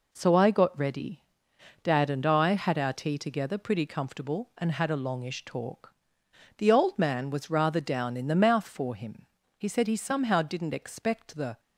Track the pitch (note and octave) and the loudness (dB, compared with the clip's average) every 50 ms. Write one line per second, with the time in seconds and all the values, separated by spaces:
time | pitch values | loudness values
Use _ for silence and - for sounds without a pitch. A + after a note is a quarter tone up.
0 | _ _ _ - - F#3 F3 F3+ G3 G#3+ G#3 - F#3 - - C#3+ C#3+ C#3 C3+ - | _ _ _ 0 4 6 6 8 6 6 6 4 4 4 2 -4 -4 -4 -4 -6
1 | - - E3 _ _ _ _ _ _ _ _ _ - - _ _ _ F3 D#3+ D3 | -8 -8 -10 _ _ _ _ _ _ _ _ _ -20 -20 _ _ _ 2 2 2
2 | D3 C#3+ C#3+ C3 C3 D#3 D#3 D3+ D#3 F3 G3+ F#3 - F#3+ D#3+ D3+ C#3 C3+ B2+ - | 2 2 0 0 0 2 2 4 4 2 2 0 0 0 0 0 -2 -2 -4 -4
3 | - D#3 D3 C#3 - D3+ B2+ D3 C#3 C3+ F#3+ G3+ _ - G#3+ F3 D3+ - - D#3+ | -4 -4 -4 -4 -6 -6 -4 -4 -4 -4 -6 -8 _ -2 0 0 0 -2 -4 -6
4 | C3+ C3 - - C#3 C#3+ D3 F#3+ B3+ _ _ - E3+ E3+ D3 - E3+ D#3 D#3+ C#3 | -6 -6 -8 -10 -6 -4 -6 -6 -6 _ _ -4 -4 -2 0 0 -2 -2 -2 -2
5 | C3 C3 C3 B2+ B2 B2+ B2+ - _ - - C3 A#2 B2 - _ - - _ _ | -4 -6 -6 -6 -8 -10 -10 -12 _ -10 -10 -8 -8 -8 -12 _ -20 -20 _ _
6 | _ _ _ _ _ _ _ - - _ _ - G#3+ G#3 A3 B3+ F4 F#4 - - | _ _ _ _ _ _ _ -20 -20 _ _ 0 4 6 6 6 4 2 2 0
7 | E3+ D3 C3 B2 C3 C#3 C#3 C#3+ - - D#3+ D#3 D#3 D#3+ D#3 E3+ C#3+ - C#3 B2+ | 0 0 0 -2 -4 -4 -6 -6 -4 -2 0 0 0 2 0 -2 -2 -2 -2 -2
8 | B2 A#2+ A#2+ B2 B2+ C#3+ D#3 F3+ G#3 A3+ A#3 A3 - - - - C#3 B2 A#2 F#2+ | -2 -4 -4 -4 -2 0 4 4 6 6 4 2 -2 -6 -8 -6 -6 -6 -6 -8
9 | A2+ A2 A2 - - _ _ _ _ _ _ _ - G#3 - A#3+ A#3 G#3+ A3+ G#3 | -10 -14 -14 -16 -20 _ _ _ _ _ _ _ -8 -4 -2 0 0 0 -2 -4
10 | - - C4+ C#4 C4 A3 G3+ E3+ D#3+ D3 F#3 E3+ E3+ D#3 C#3 C#3 _ - - - | -2 -4 -2 -2 0 2 2 2 2 0 -4 -4 -4 -4 -6 -6 _ -12 -18 -6
11 | _ A3 A3+ _ _ - - D3+ C#3+ A#2+ A2 _ _ _ _ | _ -4 -4 _ _ -16 -10 -8 -8 -8 -8 _ _ _ _